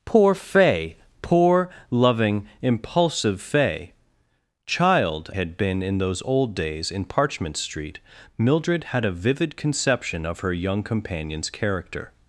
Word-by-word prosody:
Poor 200 -4 +6
Fay! 175 - +3 0.2
poor, 175 +1 +4 0.2
loving, 115 -4 +2
impulsive 120 - 0
Fay! 140 +4 0 0.7
Child 170 - +2
had 90 -4 -5
been 95 -2 -1
in 95 +1 -2
those 95 -1 -2
old 130 -5 0
days 80 +1 -4
in 95 +1 -5
Parchment - - -2
Street, 75 -1 -6 0.4
Mildred 155 +7 +1
had 125 -3 -2
a 100 - 0
vivid 135 - -1
conception 135 - -1
of 85 +1 -6
her 95 -2 -2
young 95 +4 -2
companion's 80 -9 -5
character. - - -5
110 Hz, 125 wpm, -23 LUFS, 90-150 Hz, 0.7 s, Poor